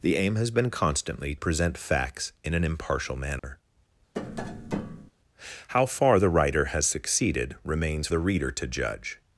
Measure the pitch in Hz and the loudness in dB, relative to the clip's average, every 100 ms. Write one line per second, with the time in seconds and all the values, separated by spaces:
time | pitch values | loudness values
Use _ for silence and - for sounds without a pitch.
0 | 87 85 98 110 117 117 123 - 85 73 | 2 2 2 0 0 2 0 0 0 0
1 | - - 71 76 90 78 85 67 - 73 | -4 -6 -6 -4 -2 2 0 -2 -2 0
2 | 65 - - _ 78 82 82 80 - 67 | 0 -6 -12 _ -4 0 0 -2 -2 -2
3 | - 65 69 67 67 - _ _ _ _ | -2 -6 -6 -6 -10 -16 _ _ _ _
4 | _ - - - - - - - - - | _ -10 -10 -10 -10 -12 -6 -6 -6 -14
5 | - _ _ _ - - - 123 131 - | -18 _ _ _ -18 -16 -2 2 2 4
6 | 139 101 95 82 73 76 71 78 - 76 | 6 8 8 6 4 2 0 0 0 -2
7 | - - 95 78 67 - - 80 80 76 | -2 0 2 0 -4 -8 -4 -2 0 -2
8 | 73 82 87 95 67 - 65 64 58 52 | 0 0 2 2 0 -4 -6 -4 -4 -4
9 | - - _ | -10 -14 _